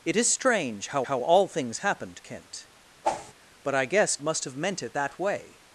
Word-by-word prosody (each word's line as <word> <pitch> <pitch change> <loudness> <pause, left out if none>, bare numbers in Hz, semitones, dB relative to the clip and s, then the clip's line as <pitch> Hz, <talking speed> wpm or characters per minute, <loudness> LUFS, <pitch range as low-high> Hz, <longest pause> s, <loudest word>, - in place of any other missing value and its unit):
It 165 - -1
is 230 +1 +6
strange 200 - +1
how 140 -2 -1
how 135 +1 -2
all 175 +8 +6
things 120 -8 -5
happened, 185 - -3
Kent. - - -14 0.9
But 140 -1 -2
I 135 -1 +3
guess 195 -1 +4
Must 160 +1 -1
have 140 -3 -11
meant 180 +2 -3
it 120 +4 -10
that 140 +1 -3
way. 200 +3 -4
160 Hz, 190 wpm, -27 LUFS, 135-200 Hz, 0.9 s, is